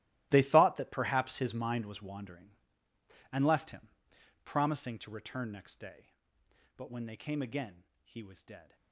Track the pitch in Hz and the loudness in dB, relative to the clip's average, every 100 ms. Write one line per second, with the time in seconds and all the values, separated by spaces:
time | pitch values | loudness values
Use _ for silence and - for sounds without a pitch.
0 | _ _ _ 139 135 156 185 - 135 - | _ _ _ 6 8 8 8 4 -6 -4
1 | 113 135 127 - 123 117 117 117 104 104 | 0 0 -2 -4 -4 -2 -2 -2 -4 -10
2 | 98 98 95 87 98 _ _ _ _ _ | -10 -10 -12 -14 -20 _ _ _ _ _
3 | _ - - 135 143 156 - 95 - _ | _ -20 -6 2 4 2 0 -16 -20 _
4 | _ - - _ - 147 147 147 123 113 | _ -20 -20 _ -4 0 0 0 -6 -10
5 | - 107 - 131 117 101 - - 101 85 | -10 -12 -10 -8 -6 -8 -12 -14 -14 -16
6 | - _ _ _ _ _ _ - 127 120 | -20 _ _ _ _ _ _ -14 -10 -8
7 | 113 110 - 151 127 139 113 87 _ _ | -8 -8 -6 -4 -2 -4 -6 -12 _ _
8 | _ 117 101 95 - 95 80 _ _ | _ -14 -14 -18 -18 -18 -18 _ _